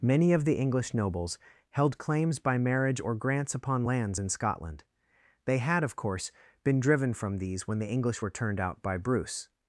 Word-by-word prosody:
"Many 150 Hz, +8 st, +6 dB
of 160 Hz, -4 st, +4 dB
the 155 Hz, -2 st, +4 dB
English 130 Hz, -1 st, 0 dB
nobles 90 Hz, -6 st, -1 dB, 0.3 s
held 140 Hz, 0 st, +2 dB
claims 155 Hz, -2 st, 0 dB
by 130 Hz, -2 st, +2 dB
marriage 130 Hz, +1 st, +2 dB
or 115 Hz, -4 st, -2 dB
grants 135 Hz, +5 st, 0 dB
upon 130 Hz, -2 st, -1 dB
lands 120 Hz, -5 st, 0 dB
in 100 Hz, -1 st, -3 dB
Scotland. 80 Hz, -4 st, -3 dB, 0.6 s
They 130 Hz, 0 st, +3 dB
had, 170 Hz, +7 st, +2 dB
of 130 Hz, -8 st, -2 dB
course, 95 Hz, -4 st, -4 dB, 0.3 s
been 135 Hz, -1 st, +4 dB
driven 135 Hz, -2 st, +4 dB
from 105 Hz, -2 st, -4 dB
these 95 Hz, -1 st, -5 dB
when 110 Hz, +1 st, -2 dB
the 110 Hz, -, -3 dB
English 120 Hz, -1 st, -1 dB
were 105 Hz, -3 st, -3 dB
turned 105 Hz, 0 st, -3 dB
out 90 Hz, -1 st, -3 dB
by 95 Hz, -1 st, -2 dB
Bruce. 110 Hz, +1 st, -2 dB
125 Hz, 190 wpm, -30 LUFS, 100-135 Hz, 0.6 s, Many